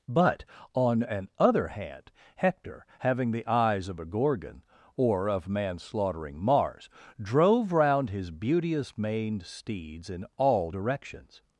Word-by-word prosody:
But, 170 +8 +3 0.3
on 120 -3 +3
an 100 -5 -6
other - - +5
hand, - - -12 0.3
Hector, - - -2
having 130 -2 0
the 115 0 -4
eyes 110 -5 +2
of 90 -3 -9
a 80 - -9
Gorgon, 125 - -2 0.3
or 110 -6 +2
of 95 -3 -2
man 100 -3 -3
slaughtering 80 -7 -5
Mars, 135 +10 +1 0.3
drove 175 - +4
round 140 -4 +4
his 95 -3 -7
beauteous 150 - -1
maned 110 -2 -3
steeds 85 -3 -10
in 95 +1 -9
all 135 -11 +3
directions. 105 +10 -6
110 Hz, 135 wpm, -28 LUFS, 95-130 Hz, 0.3 s, other